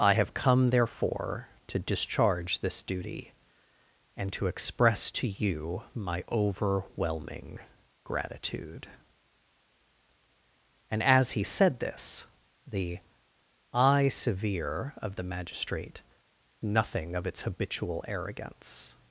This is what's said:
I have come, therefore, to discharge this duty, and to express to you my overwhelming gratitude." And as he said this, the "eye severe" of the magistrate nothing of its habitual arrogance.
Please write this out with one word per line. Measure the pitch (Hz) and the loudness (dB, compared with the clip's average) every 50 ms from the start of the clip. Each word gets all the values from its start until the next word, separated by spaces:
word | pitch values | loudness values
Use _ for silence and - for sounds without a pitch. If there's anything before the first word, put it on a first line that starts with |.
I | 107 101 98 | 6 6 6
have | 107 101 - - | 6 4 2 0
come, | - - 135 127 127 131 123 | 0 4 4 6 6 6 6
therefore, | 120 123 120 110 - - - 92 - - - 98 98 120 120 - - - _ | 6 4 4 2 0 -2 0 0 0 -2 -4 -4 -4 -6 -8 -14 -20 -18 _
to | - - | -4 -4
discharge | 95 98 - 101 - - - - - 123 104 90 87 87 87 - - | -2 0 0 0 -2 0 -2 2 4 4 4 4 0 -2 -4 -4 -2
this | - - - - | -2 -2 -2 -2
duty, | - - 95 92 90 104 104 107 - - _ _ _ _ _ _ _ _ _ _ _ _ _ _ _ _ _ | -4 -4 -4 -4 -4 -6 -8 -10 -12 -14 _ _ _ _ _ _ _ _ _ _ _ _ _ _ _ _ _
and | - 101 98 - | -6 -4 -4 -2
to | - 104 | -2 -2
express | 92 - - - - - - 123 113 110 - - - | -2 0 0 -4 -4 2 4 4 4 6 4 0 0
to | - - - | 0 -2 -2
you | 107 98 - 110 101 85 76 78 82 87 - - - - | -2 -2 0 0 0 0 -2 -4 -4 -6 -6 -8 -10 -8
my | 117 101 92 85 90 - - | -6 -4 -2 -4 -4 -4 -2
overwhelming | - 110 104 104 98 - 107 98 98 98 92 - - - 92 80 80 80 76 - - - - 80 87 - - - _ _ _ _ _ _ _ | 0 2 2 2 2 0 0 2 2 0 0 -4 -4 -2 -2 0 0 -4 -6 -8 -10 -10 -10 -10 -12 -12 -14 -16 _ _ _ _ _ _ _
gratitude." | - - 73 - - - - - - - - - 78 82 - - - - - _ _ _ _ _ _ _ _ _ _ _ _ _ _ _ _ _ _ _ _ _ _ _ _ _ _ _ _ _ _ _ _ _ _ _ _ _ _ | -6 -4 -4 -4 -4 -8 -6 -6 -6 -6 -6 -8 -10 -12 -14 -14 -16 -20 -20 _ _ _ _ _ _ _ _ _ _ _ _ _ _ _ _ _ _ _ _ _ _ _ _ _ _ _ _ _ _ _ _ _ _ _ _ _ _
And | 110 107 - | -2 0 4
as | 135 131 131 131 - - | 6 6 6 6 4 2
he | 110 95 | 2 2
said | - - - 196 180 131 120 | 2 4 6 4 4 4 0
this, | 117 - - - - - - - - - _ _ _ _ _ _ _ | -6 -6 -4 -4 -4 -2 -2 -4 -6 -10 _ _ _ _ _ _ _
the | - 107 98 92 87 87 90 - _ _ _ _ _ _ _ _ _ _ _ _ _ | -6 -4 -2 -2 -2 -4 -8 -10 _ _ _ _ _ _ _ _ _ _ _ _ _
"eye | - 120 127 135 139 143 139 | 2 4 6 6 6 6 4
severe" | 139 - - - 123 98 92 110 107 98 85 78 73 73 87 113 143 - | 4 2 2 2 0 0 0 0 0 0 0 -2 -2 -2 -4 -4 -6 -8
of | - - 104 101 | -6 -8 -6 -6
the | - 90 | -6 -6
magistrate | 90 90 90 87 - - - - - - 82 - - - - - _ _ _ _ _ _ _ _ _ _ _ | -4 -4 -6 -6 -8 -6 -8 -4 -4 -4 -4 -4 -8 -14 -18 -20 _ _ _ _ _ _ _ _ _ _ _
nothing | - 104 104 110 107 - - 90 80 85 87 | -4 2 2 2 0 2 -2 -4 -4 -2 -4
of | 90 87 | -2 -2
its | 82 - - - | -2 -4 -2 -4
habitual | 107 95 - 104 - - - 104 87 82 82 - | -4 -2 -2 -4 -4 -2 -4 -4 -4 -4 -4 -4
arrogance. | - 107 90 - - - - - - - _ - - - - - - - _ _ _ | -6 -6 -6 -6 -6 -8 -8 -10 -12 -12 _ -10 -8 -6 -6 -8 -10 -12 _ _ _